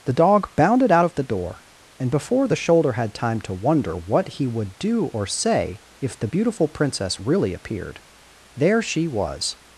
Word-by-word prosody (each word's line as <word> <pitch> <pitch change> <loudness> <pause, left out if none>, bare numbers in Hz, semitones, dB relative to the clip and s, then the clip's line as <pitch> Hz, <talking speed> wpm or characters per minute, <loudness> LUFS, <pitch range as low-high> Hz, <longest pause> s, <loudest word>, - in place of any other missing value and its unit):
The 135 - 0
dog 195 +8 +5
bounded 255 +2 +5
out 170 +1 +7
of 175 -1 0
the 140 - -1
door, 90 -9 -6 0.3
and 130 -1 -2
before 240 - +1
the - - +2
shoulder 165 -5 +3
had 115 -3 -4
time 115 -2 -3
to 95 - -9
wonder 130 - 0
what 105 - 0
he 140 -4 -4
would 110 -5 -6
do 215 +1 0
or 105 -3 -5
say 105 - 0 0.2
if 135 -4 -6
the 115 - -3
beautiful 185 - 0
Princess 130 -12 -2
really - - 0
appeared, - - -10 0.6
there 210 +10 +3
she 165 -6 -1
was. 95 - -3
140 Hz, 185 wpm, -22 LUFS, 110-175 Hz, 0.6 s, out